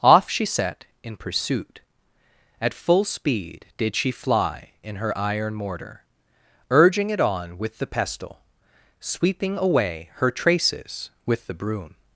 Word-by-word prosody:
Off - - +9
she - - 0
set - - -2 0.2
in 115 -2 -9
pursuit. - - -3 0.8
At - - 0
full 180 +4 +3
speed 115 - -3
did 110 -1 -1
she 130 - +2
fly 125 - -1
in 105 -1 -10
her 105 +2 -3
iron 105 +2 -2
mortar, 100 -5 -8 0.7
urging 180 +9 +7
it 210 - -2
on 90 -2 -1
with 110 +1 -5
the - - -4
pestle, - - -5 0.6
sweeping 190 +2 -1
away 95 - +1
her 130 0 +2
traces 170 +7 +1 0.2
with 115 -1 0
the 95 - -7
broom. 100 -1 -6
110 Hz, 140 wpm, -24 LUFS, -, 0.8 s, Off